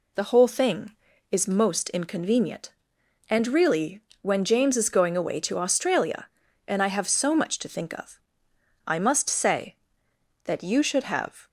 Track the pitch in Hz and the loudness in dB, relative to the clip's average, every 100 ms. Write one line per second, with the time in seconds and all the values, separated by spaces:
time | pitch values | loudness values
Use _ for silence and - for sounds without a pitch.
0 | _ - 202 240 247 - 262 175 - _ | _ -8 4 6 6 4 0 0 -8 _
1 | _ _ _ 196 196 190 220 165 - 180 | _ _ _ -2 0 2 2 0 -4 -4
2 | 170 175 180 247 180 - - _ _ _ | -4 -6 0 2 2 -4 -16 _ _ _
3 | _ _ _ 220 233 302 349 160 156 190 | _ _ _ -2 2 2 2 2 -2 -10
4 | _ _ 190 196 185 233 277 247 214 196 | _ _ -2 0 2 2 2 2 0 2
5 | 175 175 170 151 - 185 180 - 359 359 | 2 0 -4 -4 -4 -4 -2 -2 0 0
6 | 160 - - _ _ _ - 202 196 196 | 0 -6 -12 _ _ _ -6 -2 0 -2
7 | 190 - 277 320 - - - - 165 - | -2 0 2 2 0 -6 -8 -8 -8 -10
8 | - - _ _ _ _ _ _ - 165 | -16 -20 _ _ _ _ _ _ -6 0
9 | 208 285 - - 214 147 - _ _ _ | 0 0 -2 0 0 0 -4 _ _ _
10 | _ _ _ _ - 165 170 254 294 277 | _ _ _ _ -6 -6 0 0 2 -2
11 | 254 151 - - - | -2 -4 -4 -12 -20